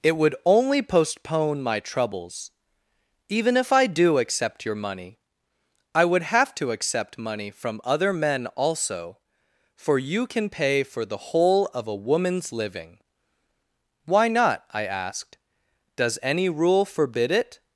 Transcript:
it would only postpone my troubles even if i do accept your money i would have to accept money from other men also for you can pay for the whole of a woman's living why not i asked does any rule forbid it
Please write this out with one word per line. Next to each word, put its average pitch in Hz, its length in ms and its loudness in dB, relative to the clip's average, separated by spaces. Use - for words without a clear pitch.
it 160 140 4
would 156 180 4
only 254 360 4
postpone 156 800 0
my 113 180 -2
troubles 101 720 -6
even 226 260 2
if 254 160 2
i 262 160 6
do 165 300 4
accept - 480 -2
your 107 100 -2
money 98 440 -8
i 170 100 6
would 175 180 2
have 233 320 2
to 131 160 -2
accept - 460 -4
money 107 320 -8
from 110 340 -8
other 151 280 0
men 147 360 -2
also 107 720 -4
for 143 220 0
you 165 300 -2
can 214 220 -4
pay 139 340 0
for 117 220 -6
the 101 120 -8
whole 180 500 2
of 117 200 -8
a 107 80 -4
woman's 170 560 -2
living 92 480 -8
why 208 220 4
not 226 440 0
i 107 140 -4
asked 95 520 -8
does 117 260 -2
any 170 280 -2
rule 175 340 2
forbid 127 480 -2
it 220 300 -2